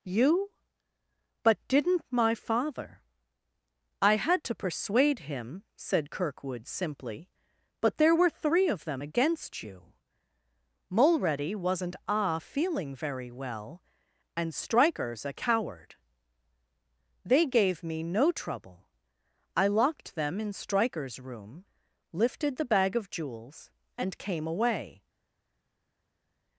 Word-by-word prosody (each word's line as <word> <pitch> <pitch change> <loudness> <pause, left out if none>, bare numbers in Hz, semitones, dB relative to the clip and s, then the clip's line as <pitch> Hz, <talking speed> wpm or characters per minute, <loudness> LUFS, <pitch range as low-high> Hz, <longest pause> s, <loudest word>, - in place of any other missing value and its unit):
you! 275 - +3 0.9
But 225 -2 +6
didn't 325 +5 +3
my 230 -2 +3
father?" 240 - -3 1.0
"I 210 +1 +6
had 345 +8 +2
to 235 - -2
persuade 230 - +1
him," 140 - -7
said 145 -2 -1
Kirkwood 135 -9 -5
simply. 145 - -6 0.5
"But - - +2
there 320 +1 +7
were 350 0 +5
three 340 +6 +2
of 210 - -2
them 145 -4 -4
against 255 - 0
you!" 95 -5 -14 0.9
"Mulready 185 - +3
wasn't 180 -2 -2
ah 205 -6 +1
feeling 275 - -3
very 130 -3 -6
well, 125 - -8 0.5
and 165 -2 -2
Stryker's 225 - +2
a 140 - -4
coward. 215 - -2 1.3
They 275 - +5
gave 200 - +2
me 160 -1 -4
no 220 - +3
trouble. 95 - -8 0.7
I 190 +3 +5
locked 235 +9 +1
them 155 +4 -2
in 210 -2 -3
Stryker's 195 - -1
room, 125 - -12 0.5
lifted 245 - 0
the 255 -3 -4
bag 195 -1 +4
of 215 -5 -2
jewels, 130 -4 -9 0.2
and 190 0 -3
came 165 -5 -4
away... 170 - -1
190 Hz, 115 wpm, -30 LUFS, -, 1.3 s, there